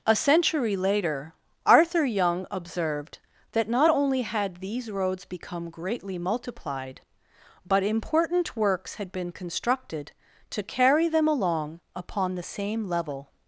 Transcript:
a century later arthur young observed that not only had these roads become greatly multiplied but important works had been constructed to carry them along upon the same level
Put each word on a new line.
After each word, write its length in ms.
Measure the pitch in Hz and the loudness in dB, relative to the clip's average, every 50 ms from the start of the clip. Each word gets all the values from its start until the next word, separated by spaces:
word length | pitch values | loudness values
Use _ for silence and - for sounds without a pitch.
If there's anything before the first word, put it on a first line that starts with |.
| _ | _
a 80 | - - | 2 2
century 600 | - - 285 294 349 330 - - 302 247 220 202 | 4 4 4 4 6 4 2 0 0 0 0 0
later 600 | 185 185 190 202 208 185 160 147 135 147 160 _ _ _ _ _ _ _ | 0 0 0 0 2 0 -2 -2 -4 -8 -12 _ _ _ _ _ _ _
arthur 420 | - 226 285 339 330 - 339 294 | 8 8 8 8 4 0 0 0
young 420 | 254 214 196 180 175 175 180 190 - | 0 2 2 2 2 2 -2 -4 -6
observed 680 | - 190 170 - - 180 165 156 151 147 147 - - - _ _ _ _ _ _ | -8 -8 -8 -6 -4 -2 -2 -2 -2 -4 -6 -10 -16 -20 _ _ _ _ _ _
that 180 | - 226 220 - | -2 -2 -2 0
not 220 | 233 247 294 330 | 2 4 4 4
only 320 | 254 277 285 277 262 262 | 4 4 2 0 0 -2
had 360 | 233 196 214 214 202 190 175 | -2 -2 -2 -2 -2 -2 -4
these 340 | 180 185 196 220 254 233 226 | -8 -8 -6 -6 -6 -6 -4
roads 340 | 202 196 190 185 190 180 - | -4 -2 0 0 -2 -4 -6
become 460 | _ 185 175 - - 185 170 170 170 | _ -10 -10 -8 -8 -6 -6 -6 -8
greatly 460 | 165 165 165 185 226 - - 196 190 | -8 -8 -6 -4 -4 -4 -6 -6 -6
multiplied 840 | 175 175 180 214 247 - 254 - - - 156 139 135 131 135 127 - _ _ _ _ _ _ _ _ - - - _ _ | -4 -2 -2 -2 -2 -4 -8 -12 -8 -6 -6 -4 -4 -6 -8 -12 -16 _ _ _ _ _ _ _ _ -20 -20 -20 _ _
but 160 | 180 196 196 | 0 2 2
important 720 | 190 208 220 220 - - - 311 339 - 349 359 339 - - | 2 2 0 -2 -2 2 2 2 2 4 2 0 0 0 -2
works 400 | 226 214 202 190 180 _ - - | 0 2 2 2 0 _ -14 -8
had 160 | - 202 180 | -8 -8 -6
been 220 | - 185 180 175 | -4 -6 -6 -6
constructed 800 | 170 - 185 170 - - - 233 262 - - - 170 151 147 - - _ _ _ _ _ - _ | -6 -8 -10 -6 -6 -4 0 0 0 0 -2 -8 -8 -8 -8 -10 -16 _ _ _ _ _ -16 _
to 120 | - 220 | -6 -6
carry 460 | 196 - - - 254 262 285 311 330 330 | -6 -6 0 4 4 4 6 4 2 2
them 180 | 302 311 311 | 2 2 4
along 540 | 311 302 269 202 175 165 160 151 147 160 170 _ _ _ | 4 2 2 2 2 2 0 -2 -4 -8 -12 _ _ _
upon 380 | 196 185 - - 208 190 180 185 | -10 -10 -6 -2 -2 0 0 -2
the 80 | 180 | -4
same 460 | 170 - - - 202 202 220 226 214 185 | -8 -8 -6 -6 -4 -2 -2 -2 -2 -2
level 420 | 175 170 165 156 139 135 143 _ _ _ _ | -2 -2 -2 -4 -6 -8 -10 _ _ _ _